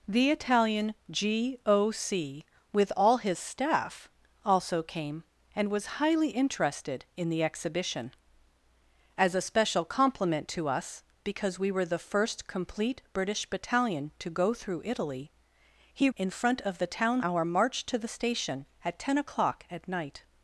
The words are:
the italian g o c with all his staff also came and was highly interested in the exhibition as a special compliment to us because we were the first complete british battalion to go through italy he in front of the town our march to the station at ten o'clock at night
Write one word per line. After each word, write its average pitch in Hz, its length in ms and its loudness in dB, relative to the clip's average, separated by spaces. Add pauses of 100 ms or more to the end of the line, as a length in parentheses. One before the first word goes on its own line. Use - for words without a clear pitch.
the 247 240 4
italian 220 640 2 (140)
g 220 560 -2
o 208 260 6
c 151 520 -4 (300)
with 202 240 4
all 220 200 6
his 202 200 0
staff - 720 -2 (340)
also 180 380 2
came 156 420 -6 (320)
and 208 140 0
was 202 320 -4
highly 311 280 2
interested 160 760 -2 (100)
in 170 140 -2
the 160 140 0
exhibition 160 720 -4 (1040)
as 185 180 4
a 185 60 4
special 196 440 2
compliment 190 640 2
to 160 200 -2
us - 340 -4 (220)
because 190 340 -4
we 196 120 2
were 185 140 0
the 170 140 -2
first - 480 -2
complete 208 560 -4 (100)
british 190 360 -2
battalion 190 680 0
to 175 120 -8
go 180 220 2
through 185 320 -6
italy 151 460 -4 (640)
he 269 220 4
in 190 140 -2
front 240 320 0
of 185 160 -2
the 175 100 0
town 226 320 0
our 175 240 0
march 180 440 2
to 240 120 -2
the 220 100 -6
station 156 560 -4 (200)
at 175 140 -4
ten 277 180 0
o'clock 208 520 -2
at 175 200 -10
night 170 360 -6 (180)